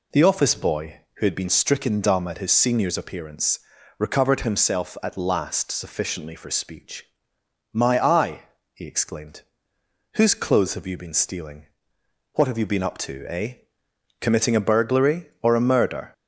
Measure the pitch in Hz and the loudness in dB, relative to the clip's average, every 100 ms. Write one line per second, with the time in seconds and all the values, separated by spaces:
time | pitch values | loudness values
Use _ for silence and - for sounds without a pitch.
0 | _ 139 175 190 135 - 87 76 80 - | _ 4 4 4 0 2 0 -2 -6 -16
1 | _ - 104 87 92 - - 123 123 104 | _ -2 0 0 -2 -2 0 0 0 0
2 | 101 95 87 82 95 - 127 120 95 92 | 2 0 -2 -6 0 2 2 2 0 -4
3 | - 92 78 76 - - _ _ - _ | -6 -10 -10 -6 -4 -4 _ _ -20 _
4 | 107 139 131 135 120 101 - 92 90 - | 0 2 2 2 0 0 0 -2 -4 -8
5 | 92 95 90 90 76 - - - - - | -8 -4 0 -2 -2 -6 -6 -8 -8 -6
6 | - - 78 82 - - - 80 - - | -4 -6 -8 -12 -6 -6 -6 -14 -14 -18
7 | - _ _ _ _ _ _ 107 120 123 | -18 _ _ _ _ _ _ 0 2 2
8 | 127 170 107 76 _ _ _ _ 80 - | 4 2 2 -6 _ _ _ _ -8 -6
9 | - 80 76 - _ _ _ _ _ _ | -6 -8 -12 -18 _ _ _ _ _ _
10 | _ - 220 - - 117 95 92 87 92 | _ 2 2 2 2 4 4 -2 -8 -8
11 | 87 - - 90 78 73 - _ _ _ | -4 -4 -2 -6 -8 -14 -20 _ _ _
12 | _ _ _ - 135 113 101 98 92 - | _ _ _ 0 0 2 0 0 0 -4
13 | - 67 69 87 113 - _ _ _ _ | -10 -10 -8 -6 -6 -10 _ _ _ _
14 | _ _ - 113 120 113 101 110 113 131 | _ _ 0 2 2 2 4 2 2 2
15 | 139 170 175 _ 117 117 123 127 101 71 | 2 0 -8 _ 2 4 4 4 2 -2
16 | - _ | -10 _